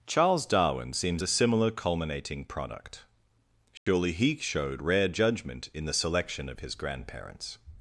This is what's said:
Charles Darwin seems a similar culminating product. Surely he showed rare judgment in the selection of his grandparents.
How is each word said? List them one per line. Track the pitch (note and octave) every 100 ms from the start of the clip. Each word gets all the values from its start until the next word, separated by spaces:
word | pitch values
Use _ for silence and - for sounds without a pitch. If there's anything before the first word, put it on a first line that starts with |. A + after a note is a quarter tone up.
| -
Charles | - F3 F3
Darwin | - G2+ E2 C2 B1
seems | - F2+ F2
a | F#2
similar | - A#2+ A2+ A2+
culminating | A2+ F2+ E2+ D#2 C#2+ - C#2+
product. | C2+ - C2 G1+ - - - _ _ _ _ _ _
Surely | - - F2+ F2+
he | E2 C3 D3+
showed | - D#2+ C#2 C2+
rare | D2 F#2+ F#2+
judgment | E2 A2+ A#2 C#2 B1+ -
in | D2+
the | D#2
selection | D2+ E2+ F2 E2+ - C2+
of | B1+
his | C2
grandparents. | - D2 C2 - - G1+ G1+ - - - -